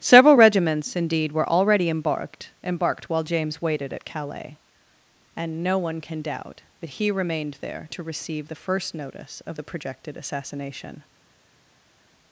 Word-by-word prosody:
Several 260 +4 +11
regiments 185 - +6
indeed 160 -3 0
were 155 - +1
already 185 0 +4
embarked 155 -2 -4
embarked 175 -1 -2
while 160 0 +1
James 155 -1 -3
waited 150 -5 -2
at - - -9
Calais, 150 -1 -9 0.8
and 165 0 -5
no 185 +2 +1
one 165 -3 -4
can 155 0 -8
doubt 150 -1 -8 0.2
that 165 -5 -11
he 210 +7 0
remained 160 -7 -3
there - - -9
to 175 - -8
receive 155 -2 -7
the 160 - -10
first 185 +3 -4
notice 145 -4 -11
of - - -10
the - - -9
projected - - -10
assassination. 140 -1 -9
160 Hz, 145 wpm, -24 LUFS, 150-180 Hz, 0.8 s, Several